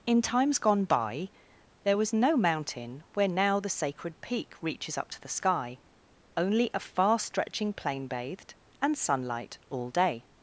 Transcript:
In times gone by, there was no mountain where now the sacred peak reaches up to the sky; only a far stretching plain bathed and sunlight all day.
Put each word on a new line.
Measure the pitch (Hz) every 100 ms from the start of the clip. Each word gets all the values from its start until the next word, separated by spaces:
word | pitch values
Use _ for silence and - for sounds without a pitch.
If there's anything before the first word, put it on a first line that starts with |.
In | - 233
times | 226 247 277 277
gone | 220 208
by, | 190 127 110 123 185 - _ - _ _
there | 202 202
was | 214
no | 220 254
mountain | 311 185 156 147 123 120 135 -
where | - 196
now | 175 202 202
the | 196
sacred | - 147 - 170 160
peak | - 240 - -
reaches | 160 - - -
up | -
to | -
the | -
sky; | - 185 165 123 127 _ _ _ _ _ -
only | 185 220 247
a | 196
far | - - 196 226
stretching | - - - - 208
plain | - 156 135 131
bathed | 127 127 180 - - _ _
and | 285 302
sunlight | - 135 127 117 113 - _
all | 131 123
day. | 170 180 117 - _